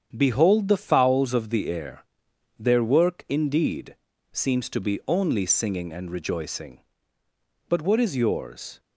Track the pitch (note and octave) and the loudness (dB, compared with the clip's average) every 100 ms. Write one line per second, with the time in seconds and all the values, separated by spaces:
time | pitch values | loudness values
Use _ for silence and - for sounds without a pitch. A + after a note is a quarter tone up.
0 | _ A2+ C3+ A#2 E3+ G#3+ G3 G3+ - C#3+ | _ 0 0 4 4 4 2 0 4 4
1 | B2+ C3 C3 A#2+ A2 A2 D#2+ F2 C#2+ B1+ | 4 2 2 0 0 -2 -2 -4 -6 -14
2 | _ _ _ _ _ _ A2+ B2 A2+ D3 | _ _ _ _ _ _ 2 2 4 4
3 | F3 F3 - C#3+ D3 D3 C#3+ D2 C2 - | 4 -2 -4 -2 0 0 0 -4 -10 -20
4 | _ _ _ - C#3 B2+ - A#2+ G2+ G2+ | _ _ _ -6 -2 -2 -2 -4 -2 -4
5 | - F3+ F#3 A2 F2+ - G#2+ F#2 F2 E2 | -2 -2 0 -2 0 -2 -2 -4 -6 -8
6 | F2+ F2 D2+ E2+ D#2 - D2 B1 _ _ | -8 -6 -4 -6 -6 -10 -12 -16 _ _
7 | _ _ _ _ _ _ _ F3 D#3 A3+ | _ _ _ _ _ _ _ -2 0 0
8 | A#3 C3+ A#2 E2 B1 - - - _ | 0 0 0 0 -6 -14 -16 -18 _